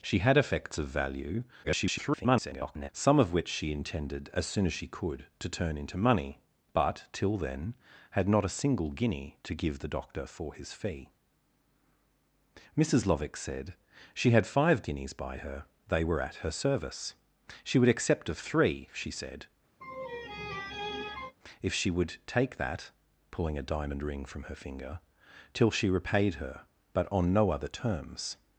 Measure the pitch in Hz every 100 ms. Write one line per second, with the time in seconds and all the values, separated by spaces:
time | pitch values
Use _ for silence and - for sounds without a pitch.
0 | - 98 110 139 - 80 - - 71 71
1 | 69 67 69 107 127 - - - 95 -
2 | - 151 117 127 - 67 67 76 71 -
3 | - 147 98 85 - - 78 73 73 82
4 | 73 71 71 - 85 - 92 - - -
5 | 90 67 - _ - - 85 76 73 87
6 | 120 104 69 - _ _ _ 82 73 -
7 | - - 101 107 69 67 90 - _ -
8 | - - 92 107 95 - 143 117 78 71
9 | 120 73 69 _ - 76 82 69 76 69
10 | - - 67 - 78 - 71 - 104 71
11 | 65 _ _ _ _ _ _ _ _ _
12 | _ _ _ _ _ - - - 156 135
13 | 92 78 76 - - 67 69 - _ -
14 | - - 127 117 - 139 160 135 - 71
15 | 67 - 67 65 - 69 - _ - 82
16 | 82 80 67 - 82 - 139 131 65 -
17 | - - _ _ - - - 135 120 117
18 | - 151 - 80 - 156 123 69 62 -
19 | 76 - 67 65 - _ _ _ 1077 1077
20 | 523 480 480 415 415 392 392 415 415 415
21 | 415 415 - _ - - 95 - 98 87
22 | 85 - - 120 131 - 64 - - _
23 | _ _ _ - 82 73 67 76 73 71
24 | 73 71 67 71 - 78 71 67 65 87
25 | _ _ _ - - - 113 - 98 92
26 | - 104 101 82 67 69 - _ _ 92
27 | 87 98 87 101 101 73 - - 123 87
28 | 64 64 - - _